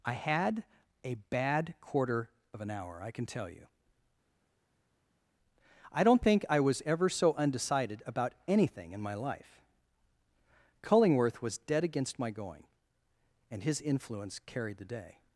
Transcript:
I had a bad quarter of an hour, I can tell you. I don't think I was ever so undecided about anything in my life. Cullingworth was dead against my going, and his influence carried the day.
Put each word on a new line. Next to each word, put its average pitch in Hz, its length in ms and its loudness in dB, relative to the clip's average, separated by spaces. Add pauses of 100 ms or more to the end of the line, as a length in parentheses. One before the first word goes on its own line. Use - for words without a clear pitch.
I 120 80 -2
had 185 500 -2 (400)
a 127 120 -4
bad 139 680 -2
quarter 123 480 -2 (240)
of 107 80 -12
an 104 80 -6
hour, 90 320 -8
I 107 100 -8
can 120 140 -6
tell 107 240 -8
you. - 180 -18 (2250)
I 160 120 0
don't 247 180 8
think 208 280 4
I 151 100 4
was 135 260 2
ever 165 240 2
so 170 260 4
undecided 131 720 -2
about 123 280 -2 (140)
anything 160 440 2
in 101 100 -8
my 104 120 -6
life. 113 480 -8 (1200)
Cullingworth 156 580 6
was 117 160 -6
dead 156 260 -2
against 151 340 -4
my 117 140 -4
going, 95 340 -12 (840)
and 104 140 -8
his 143 180 -2
influence 117 580 -4
carried 107 380 -6
the 98 80 -12
day. 95 360 -12 (140)